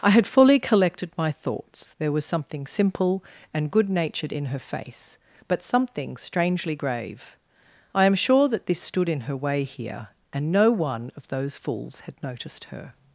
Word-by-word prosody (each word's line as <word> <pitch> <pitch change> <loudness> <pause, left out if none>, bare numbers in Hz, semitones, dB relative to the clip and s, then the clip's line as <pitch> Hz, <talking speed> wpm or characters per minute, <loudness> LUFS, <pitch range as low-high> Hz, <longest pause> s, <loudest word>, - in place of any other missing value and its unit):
I 205 - +7
had 220 +1 +8
fully 265 +4 +8
collected 185 -8 +2
my 160 -3 0
thoughts. 150 - -7
There 155 -1 0
was 150 0 -1
something 150 -3 -4
simple 190 +2 +1 0.3
and 150 -1 -2
good 215 -1 +4
natured 165 -4 -2
in 145 -1 -4
her 135 +1 -4
face, - - -11 0.3
but - - +1
something 245 - -1
strangely 170 +2 -1
grave. 130 -6 -6 0.6
I 190 0 +6
am 195 - +6
sure 260 +8 +5
that 225 - -3
this 180 -1 -1
stood 180 -1 -1
in 160 -5 -1
her 135 +3 -5
way 140 +1 -1
here, 125 -4 -9 0.2
and 145 +3 -2
no 205 +4 +6
one 130 - -1
of 145 - -18
those 135 +1 -4
fools - - -7
had - - -16
noticed 125 -4 -8
her. - - -14
160 Hz, 180 wpm, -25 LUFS, 140-195 Hz, 0.6 s, had